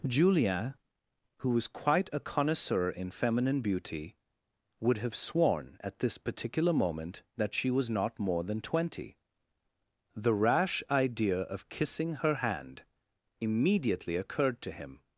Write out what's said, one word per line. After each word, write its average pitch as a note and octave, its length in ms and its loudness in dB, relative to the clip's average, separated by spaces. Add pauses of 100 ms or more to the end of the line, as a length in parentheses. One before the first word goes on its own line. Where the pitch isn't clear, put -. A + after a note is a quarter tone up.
Julien, B2+ 680 4 (640)
who B2+ 140 0
was A#2+ 160 2
quite E3 440 0
a D3 80 -2
connoisseur C3+ 720 0
in F#2 220 -6
feminine B2 520 0
beauty, F#2 560 -4 (640)
would A2+ 200 2
have A#2 160 -4
sworn F2+ 680 0
at - 180 -6
this - 180 0
particular D#3+ 560 -2
moment E2+ 500 -2 (140)
that G#2+ 160 0
she - 160 0
was B2+ 220 0
not G#2+ 280 0
more F2+ 260 0
than G#2+ 160 -2
twenty. - 560 -4 (1000)
The A2 180 2
rash B2 560 2
idea A2+ 520 2
of - 280 -8
kissing D#3+ 460 -2
her D3+ 200 0
hand D2+ 480 -6 (580)
immediately A2+ 760 0
occurred A#2+ 460 -2
to F#2 100 -8
him. C#2+ 300 -14 (160)